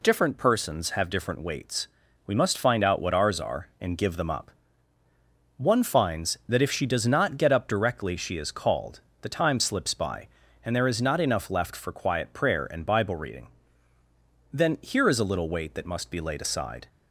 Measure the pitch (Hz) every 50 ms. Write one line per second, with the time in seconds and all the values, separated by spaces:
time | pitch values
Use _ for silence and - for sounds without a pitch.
0 | - 220 214 - 180 151 - - - 127 117 104 - - 78 80 82 - - 104
1 | 95 87 95 95 - - 85 - 80 85 78 65 - - - - - _ _ _
2 | _ _ _ _ _ - 101 117 - 190 - - - 131 120 110 101 98 98 -
3 | - 90 90 92 101 107 95 78 - 55 64 71 - _ _ _ 101 92 87 85
4 | 101 98 82 87 85 80 78 60 - - _ _ _ _ _ _ _ _ _ _
5 | _ _ _ _ _ _ _ _ _ _ _ - 127 170 220 247 240 - - 131
6 | 104 87 80 80 82 - - - _ - 117 123 143 131 - - 143 120 127 120
7 | 107 120 135 156 196 202 135 139 160 143 135 123 - - 110 101 107 120 120 -
8 | 101 92 87 90 - - 95 78 73 - - - - 120 90 65 52 53 - -
9 | _ _ _ _ - 107 - - 170 156 135 117 - - 104 92 82 - - -
10 | 82 69 55 50 - _ _ _ _ _ _ _ - 117 117 123 127 131 117 107
11 | 123 135 147 170 170 135 117 98 - - 98 90 85 - - - - 90 85 -
12 | - 95 85 82 - - _ - 147 131 98 76 64 - - 82 80 - 104 113
13 | 107 95 90 78 76 - - 64 60 - - _ _ _ _ _ _ _ _ _
14 | _ _ _ _ _ _ _ _ _ _ - 135 165 160 156 - - - - 262
15 | 277 214 139 113 110 92 98 90 85 80 87 82 80 78 - - - 87 87 85
16 | - - - 85 78 78 76 69 - - - 87 69 58 55 65 - _ _ _
17 | _ _